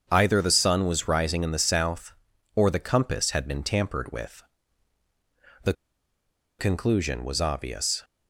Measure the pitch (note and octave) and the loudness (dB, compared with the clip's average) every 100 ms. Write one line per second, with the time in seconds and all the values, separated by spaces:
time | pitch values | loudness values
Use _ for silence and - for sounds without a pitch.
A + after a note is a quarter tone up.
0 | _ F2+ G2+ G#2 F2+ - G2 F2+ F#2+ E2 | _ 4 4 2 2 2 4 2 2 0
1 | - D#2+ D#2+ E2+ E2 D#2+ - E2+ E2 E2+ | 0 0 0 -2 -2 -2 0 0 0 -4
2 | - - _ _ _ - G2+ F2 - B2+ | -12 -20 _ _ _ 2 2 2 0 0
3 | B2+ - - D2+ C2+ C#2 - G2+ G2 C2+ | 0 -2 -2 -2 -4 -6 -2 -2 -2 -6
4 | - - G#1+ - _ _ _ _ _ _ | -8 -10 -10 -16 _ _ _ _ _ _
5 | _ _ _ _ - - - - _ _ | _ _ _ _ -20 -4 -4 -4 _ _
6 | _ _ _ _ _ _ G#2 F2+ A#2 G#2+ | _ _ _ _ _ _ -2 0 2 2
7 | D#2 B1 B1 C#2 E2 C#2 B1+ G#1 - - | 0 -4 -6 -2 -2 -2 -6 -6 -4 -4
8 | - _ | -8 _